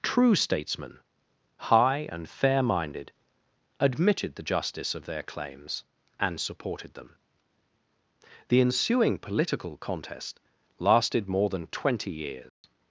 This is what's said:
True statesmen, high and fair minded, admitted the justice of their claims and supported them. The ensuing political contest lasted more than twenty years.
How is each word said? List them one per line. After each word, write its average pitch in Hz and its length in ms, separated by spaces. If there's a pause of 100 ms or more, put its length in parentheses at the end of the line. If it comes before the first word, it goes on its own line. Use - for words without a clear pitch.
True 247 320
statesmen, 76 640 (600)
high 131 540
and 82 160
fair 135 360
minded, 80 480 (680)
admitted 135 560
the - 80
justice 78 520
of 78 100
their 78 180
claims 71 600 (360)
and 90 200
supported 85 560
them. 62 200 (1300)
The 127 120
ensuing 127 580
political 95 580
contest - 640 (400)
lasted 104 500
more 95 200
than 85 180
twenty 120 440
years. 69 560 (240)